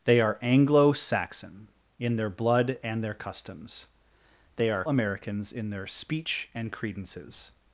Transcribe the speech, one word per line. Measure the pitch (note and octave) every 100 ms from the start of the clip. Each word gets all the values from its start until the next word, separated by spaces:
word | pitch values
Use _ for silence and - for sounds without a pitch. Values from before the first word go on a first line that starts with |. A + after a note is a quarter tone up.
They | - A#2+
are | G#2+ G#2+
Anglo | A#2+ C3 C#3+ D3 D3
Saxon | C#3 - G#2+ F2 - - F2+ G#2+ _ _ _
in | A#2+
their | A#2 G#2+
blood | F2+ A#2 A#2+ B2 C3
and | A2+ A2+
their | A2
customs. | - G2+ - - F#2+ - - - _ _ _ _ _ _
They | - A2+
are | G2 A#2
Americans | C#3 G#2+ G2 - G#2 G2+
in | A#2+ G#2+
their | G2+ G2
speech | - - D#3+ D#3+ - -
and | A#2 A2+
credences. | - A2 G2 F2+ F2+ D2+ - - _ _